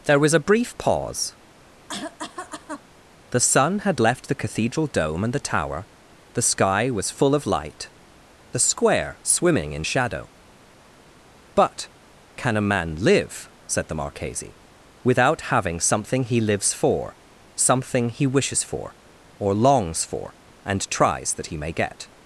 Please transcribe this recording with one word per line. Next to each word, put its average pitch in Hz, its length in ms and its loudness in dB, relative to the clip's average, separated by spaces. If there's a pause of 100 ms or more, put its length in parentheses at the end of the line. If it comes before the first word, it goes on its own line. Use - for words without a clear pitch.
There 147 140 6
was 147 140 4
a 165 60 4
brief 220 400 2
pause. - 560 -2 (1900)
The 123 100 0
sun 160 400 2
had 190 200 0
left 117 260 2
the - 140 -2
cathedral 117 480 -2
dome 82 360 -2
and 117 80 -2
the 143 140 -4
tower, 76 400 -4 (480)
the 120 80 -2
sky 104 480 2
was 101 240 -4
full 143 220 4
of 143 100 -4
light, 78 460 -4 (580)
the - 80 -6
square 123 640 2
swimming 101 520 2
in 76 100 -6
shadow. 101 500 -4 (1200)
"But - 360 2 (480)
can 113 180 0
a 104 60 2
man 90 340 0
live," 151 540 0 (180)
said - 220 -4
the 82 60 -6
Marchese, - 600 -8 (480)
"without 127 480 2
having 90 300 0
something 117 420 0
he 117 160 0
lives 104 320 0
for: 78 460 -2 (380)
something 127 520 0
he 127 180 -2
wishes 131 380 0
for, - 320 -10 (420)
or 101 160 0
longs 110 520 2
for, - 280 -10 (300)
and 98 260 -2
tries 76 440 0
that - 140 -8
he 85 100 -8
may 80 160 -6
get?" - 340 -6 (180)